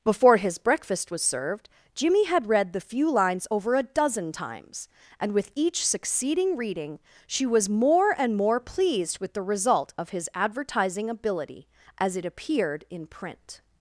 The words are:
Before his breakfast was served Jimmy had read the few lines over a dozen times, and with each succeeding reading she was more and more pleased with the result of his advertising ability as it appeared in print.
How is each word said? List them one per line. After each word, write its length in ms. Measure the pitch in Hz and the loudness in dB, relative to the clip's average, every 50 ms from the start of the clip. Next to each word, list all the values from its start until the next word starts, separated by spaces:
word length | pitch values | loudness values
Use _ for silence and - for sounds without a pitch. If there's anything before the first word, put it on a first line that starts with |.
| _ | _
Before 340 | 220 208 - - 247 233 | 0 2 8 8 8 8
his 200 | 196 196 190 170 | 8 4 -2 -6
breakfast 560 | - _ 233 285 320 - - 196 - - - | -2 _ 0 0 0 0 -6 -6 -6 -4 -8
was 120 | 175 160 - | -6 -4 -2
served 460 | - - 123 131 151 196 220 _ - _ _ _ _ _ | -2 -2 -2 -4 -6 -6 -8 _ -20 _ _ _ _ _
Jimmy 320 | - 269 330 370 415 415 | -2 0 2 4 4 2
had 220 | 330 359 339 233 | 2 2 0 2
read 240 | 208 220 202 202 180 | 2 2 2 2 0
the 80 | 170 190 | -4 -8
few 320 | - - 226 247 302 330 | -8 -6 -2 0 0 2
lines 360 | 285 214 190 185 185 185 - - | 2 2 2 2 0 -4 -4 -4
over 260 | 220 208 185 233 247 | -4 -2 0 0 0
a 80 | 269 | 0
dozen 480 | 254 - _ 311 302 294 220 226 175 160 | 0 0 _ 0 0 2 0 -4 -6 -6
times, 580 | 156 - 170 117 117 87 - - - - - _ _ _ - - - _ | -8 -8 -10 -10 -10 -12 -16 -16 -16 -16 -16 _ _ _ -20 -20 -10 _
and 140 | - 208 | -6 0
with 180 | 202 208 196 - _ | 0 -2 -2 -2 _
each 320 | 277 311 339 - - - | -2 -2 -2 -2 -2 -2
succeeding 680 | - 226 - - - - - 247 269 320 359 370 381 349 | -2 -2 -2 -4 -4 -4 -2 -2 0 0 0 0 0 -2
reading 440 | 233 240 214 180 170 147 147 151 - _ _ - - _ | -2 -4 -6 -6 -8 -8 -10 -12 -14 _ _ -20 -20 _
she 200 | - - - 269 | -8 -4 -2 0
was 220 | 247 233 226 202 196 | 2 4 2 2 2
more 460 | 208 214 240 285 320 359 392 415 - - | 2 2 4 6 6 6 6 4 2 2
and 180 | 269 233 214 | 0 0 2
more 240 | 202 196 214 226 247 | 2 2 2 2 0
pleased 580 | - - - - 381 370 277 196 170 160 - - | -2 -6 -2 0 2 2 2 0 -2 -4 -4 -8
with 140 | 196 180 | -8 -8
the 80 | _ 208 | _ -6
result 540 | 185 190 208 202 190 254 226 156 135 - _ | -4 -2 -2 0 2 2 2 2 2 -4 _
of 140 | - 170 - | -10 -8 -6
his 180 | - 180 160 - - | -6 -8 -8 -6 -2
advertising 760 | 180 196 220 208 262 285 - - 233 190 190 175 202 214 226 | -2 -2 -2 -2 -6 -8 -4 -2 0 0 0 -2 -4 -6 -6
ability 580 | 233 220 - 214 190 165 143 - - - - _ _ _ _ - _ | -6 -4 -2 -2 -2 -2 -4 -8 -10 -18 -20 _ _ _ _ -20 _
as 180 | - 185 196 180 | -2 -2 -2 0
it 100 | 185 170 | -2 -6
appeared 580 | 175 _ - - - 311 262 190 151 143 156 - _ | -6 _ -10 -6 -2 0 0 0 0 -2 -6 -10 _
in 160 | 175 170 156 | -12 -12 -12
print. 560 | - - - 202 170 - _ _ - - - _ _ _ _ | -14 -14 -14 -14 -14 -14 _ _ -20 -20 -20 _ _ _ _